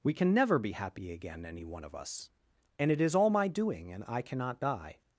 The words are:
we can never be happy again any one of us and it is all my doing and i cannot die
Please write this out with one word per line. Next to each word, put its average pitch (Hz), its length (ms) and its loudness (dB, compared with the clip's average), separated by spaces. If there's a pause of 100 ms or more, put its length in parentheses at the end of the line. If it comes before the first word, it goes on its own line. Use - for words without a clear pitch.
we 147 100 4
can 185 200 4
never 226 240 6
be 104 140 0
happy 95 400 -6
again 85 340 -8
any 82 180 -8
one 82 200 -8
of 73 100 -12
us - 360 -10 (500)
and 147 100 2
it 151 100 4
is 160 140 2
all 202 160 6
my 202 180 2
doing 160 460 -2
and 98 140 -8
i 120 140 -2
cannot 127 400 -4
die 101 400 -4 (180)